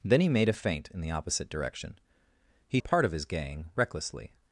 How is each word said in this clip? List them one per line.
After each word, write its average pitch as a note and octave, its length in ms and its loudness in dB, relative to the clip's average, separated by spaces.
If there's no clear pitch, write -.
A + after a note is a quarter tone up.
Then A#2+ 180 6
he F#3 80 4
made A2+ 200 6
a A2 40 2
feint E2 380 -2
in F2+ 100 -6
the D#2+ 100 -2
opposite - 380 -4
direction - 500 -6
he C3 80 2
a B2+ 40 6
part E3+ 240 2
of F#2 80 2
his D2+ 140 -4
gang D2+ 400 -6
recklessly. - 560 -4